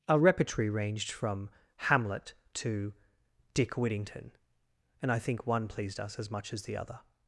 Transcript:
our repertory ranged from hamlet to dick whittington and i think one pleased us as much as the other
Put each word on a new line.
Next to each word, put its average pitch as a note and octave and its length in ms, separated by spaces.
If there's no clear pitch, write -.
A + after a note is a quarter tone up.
our D#3 120
repertory D#3 500
ranged G#2 420
from G2+ 380
hamlet A2+ 560
to G#2 380
dick - 240
whittington A2 540
and C3 100
i A#2 80
think A#2 260
one A#2 220
pleased G#2 320
us G#2 200
as G#2+ 120
much G#2 220
as G#2+ 100
the G#2+ 140
other - 240